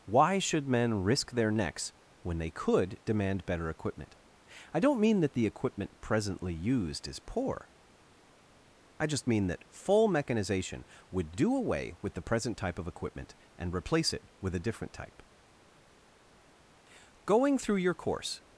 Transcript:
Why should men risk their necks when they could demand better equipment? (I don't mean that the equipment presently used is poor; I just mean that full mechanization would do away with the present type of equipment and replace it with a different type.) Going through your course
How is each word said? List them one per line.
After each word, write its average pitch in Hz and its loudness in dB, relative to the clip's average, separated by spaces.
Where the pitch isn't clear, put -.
Why 156 4
should 156 0
men 117 2
risk 110 2
their 113 2
necks 107 -2
when 85 -2
they 82 -4
could 117 0
demand 98 0
better 85 -2
equipment? - -8
(I 151 0
don't 262 2
mean 214 4
that 156 2
the 120 2
equipment - -4
presently 101 -2
used 87 -2
is 69 -10
poor; - -6
I 156 -2
just 151 0
mean 107 4
that 87 -4
full 214 2
mechanization 110 -2
would 90 -4
do 196 4
away 90 -2
with 98 -4
the - -8
present 117 0
type 90 -4
of 85 -8
equipment - -10
and 87 -6
replace 156 0
it - -10
with 92 -4
a 87 -4
different - -6
type.) - -16
Going 262 4
through 208 2
your 180 2
course - -4